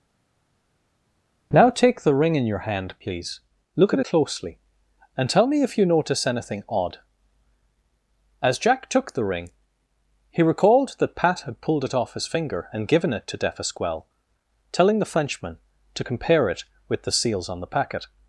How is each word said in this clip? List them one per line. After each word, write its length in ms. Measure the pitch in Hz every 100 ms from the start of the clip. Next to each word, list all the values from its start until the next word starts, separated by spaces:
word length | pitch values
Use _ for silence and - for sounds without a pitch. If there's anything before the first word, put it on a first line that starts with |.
| _ _ _ _ _ _ _ _ _ _ _ _ _ _ _
Now 140 | - 240
take 320 | - 247 240
the 140 | 165
ring 200 | 139 160
in 120 | 156 113
your 140 | 98
hand, 340 | 110 98 95 -
please. 380 | - 87 87 - _ _ _ -
Look 160 | 196
at 80 | 277
closely, 560 | 254 175 - - 87 - _ _ _ _ _ -
and 100 | 131
tell 200 | 185 247
me 160 | 294
if 120 | 262 -
you 100 | 190
notice 420 | 160 147 139 135
anything 340 | 120 - 104 -
odd." 300 | 107 87 - _ _ _ _ _ _ _ _ _ _ _ _ _ _
As 160 | 127 127
Jack 280 | 226 254 -
took 260 | 269 262
the 100 | -
ring, 260 | 101 87 87 _ _ _ _ _ _ _ _
he 140 | -
recalled 500 | 165 160 196 247 269 -
that 160 | 143 -
Pat 240 | 175 180
had 200 | - 117
pulled 240 | - 156
it 120 | 131 131
off 180 | 110
his 140 | 110 -
finger 400 | 165 151 87 -
and 160 | 107 107
given 240 | 160 165
it 140 | 101 -
to 120 | 101
Defasquelle, 680 | 92 - - - 90 80 _ _ _ _ _ _ _
telling 300 | - 185 214
the 140 | 175
Frenchman 440 | - 147 - 87 82 _ _ _ -
to 80 |
compare 480 | - 120 - 165 107
it 160 | 80 - _ _
with 140 | 117
the 80 | -
seals 360 | - 120 101 87
on 140 | 87
the 100 | 90
packet. 360 | 139 135 - - _